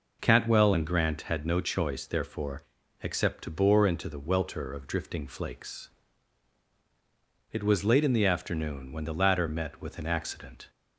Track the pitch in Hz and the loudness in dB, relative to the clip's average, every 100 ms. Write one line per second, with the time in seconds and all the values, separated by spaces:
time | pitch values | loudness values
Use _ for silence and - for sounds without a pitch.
0 | _ _ - 117 113 110 107 87 80 87 | _ _ 4 4 6 6 6 4 2 2
1 | 80 78 - 80 78 87 87 - 78 67 | 2 -2 -4 -2 0 0 0 -2 -2 -4
2 | - 82 71 - 71 69 _ _ _ _ | -4 -4 -4 -6 -6 -6 _ _ _ _
3 | 87 - 98 - - 80 98 104 101 85 | -8 -2 -2 -2 -10 2 4 6 4 0
4 | 80 73 73 92 92 82 67 71 67 92 | -4 -8 0 0 0 -6 -6 -8 -4 -6
5 | - 82 71 - 80 62 - - - _ | -4 -8 -8 -8 -8 -8 -14 -16 -18 _
6 | _ _ _ _ _ _ _ _ _ _ | _ _ _ _ _ _ _ _ _ _
7 | _ _ _ _ _ 110 104 98 98 131 | _ _ _ _ _ -2 2 2 4 4
8 | 147 117 101 90 - 82 78 69 65 78 | 4 2 2 2 -2 -2 -2 -4 -8 -6
9 | 78 80 95 90 82 78 80 - 78 - | -4 2 2 2 0 -2 -6 -8 -10 -6
10 | 80 82 - - 80 - - _ _ | -2 -2 -4 -12 -16 -16 -20 _ _